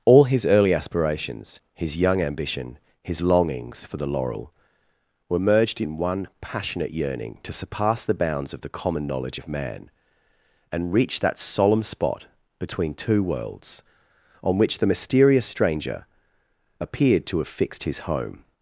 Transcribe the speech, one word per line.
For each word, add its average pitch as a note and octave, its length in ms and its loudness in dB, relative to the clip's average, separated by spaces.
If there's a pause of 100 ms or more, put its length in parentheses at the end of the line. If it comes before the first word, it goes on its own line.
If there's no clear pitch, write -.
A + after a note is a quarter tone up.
All C3 200 10
his B2 240 0
early G2 260 6
aspirations D2+ 840 -4 (160)
his D#2 220 -4
young F#2 240 2
ambition, C#2 580 -6 (240)
his E2 180 -6
longings D#2+ 640 0
for - 140 -10
the C#2+ 80 -4
laurel B1+ 460 -4 (760)
were F2 100 0
merged G#2+ 420 2
in D#2 180 -4
one F2+ 280 -4 (140)
passionate - 500 -6
yearning C2 520 -6
to - 100 -10
surpass G#2+ 520 -2
the G#2+ 100 0
bounds D#2 400 -2
of C#2 80 -12
the - 60 -12
common D#2 380 -4
knowledge C2 320 -4
of C#2 120 -12
man, B1 420 -8 (800)
and F2 220 -2
reach - 260 0
that - 180 0
solemn G#2 460 2
spot, - 420 -4 (320)
between E2 360 -4
two G#2+ 280 0
worlds, A#1 600 -6 (600)
on F#2 140 2
which A2 220 2
the A2 80 2
mysterious C3 600 4
stranger D2+ 600 -2 (720)
appeared G#2 460 2
to E2+ 140 -2
have D2 80 -4
fixed - 340 -8
his D2 180 -4 (100)
home. A1+ 340 -6 (180)